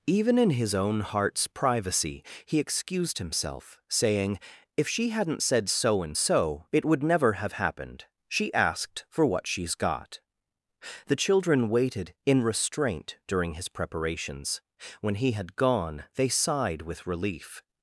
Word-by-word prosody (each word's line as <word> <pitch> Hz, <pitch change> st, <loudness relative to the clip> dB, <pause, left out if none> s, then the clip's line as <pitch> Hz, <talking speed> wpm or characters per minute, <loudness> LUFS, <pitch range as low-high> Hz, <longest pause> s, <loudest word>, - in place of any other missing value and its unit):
Even 235 Hz, +5 st, +4 dB
in 235 Hz, -6 st, +6 dB
his 115 Hz, -7 st, 0 dB
own 105 Hz, +2 st, 0 dB
heart's 100 Hz, 0 st, 0 dB
privacy, 90 Hz, -, 0 dB, 0.2 s
he 155 Hz, -, +1 dB
excused 175 Hz, +3 st, -1 dB
himself, 85 Hz, -6 st, -4 dB
saying, 100 Hz, -2 st, +2 dB, 0.4 s
"If 150 Hz, -, +1 dB
she 235 Hz, +1 st, 0 dB
hadn't 210 Hz, -10 st, -1 dB
said 105 Hz, -5 st, +3 dB
so 105 Hz, 0 st, +3 dB
and 75 Hz, -3 st, -5 dB
so, 75 Hz, +2 st, +2 dB
it 150 Hz, -, +3 dB
would 155 Hz, -2 st, +3 dB
never 165 Hz, -7 st, +4 dB
have 100 Hz, -, -6 dB
happened. 65 Hz, 0 st, -4 dB, 0.2 s
She -, -, 0 dB
asked -, -, 0 dB
for -, -, +2 dB
what -, -, 0 dB
she's 85 Hz, -2 st, -2 dB
got." -, -, -4 dB, 0.9 s
The 140 Hz, -, +2 dB
children 165 Hz, -, +3 dB
waited 110 Hz, -7 st, 0 dB
in 135 Hz, -2 st, +5 dB
restraint 115 Hz, -4 st, -1 dB
during 90 Hz, -4 st, -1 dB
his 90 Hz, +2 st, -6 dB
preparations. 80 Hz, -4 st, -4 dB, 0.4 s
When 105 Hz, -1 st, -1 dB
he 130 Hz, +4 st, +1 dB
had 95 Hz, -3 st, -8 dB
gone, 85 Hz, -, +1 dB
they 130 Hz, 0 st, +2 dB
sighed 125 Hz, -, +1 dB
with 85 Hz, +2 st, -11 dB
relief. 90 Hz, -2 st, -5 dB
105 Hz, 150 wpm, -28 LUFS, 85-140 Hz, 0.9 s, in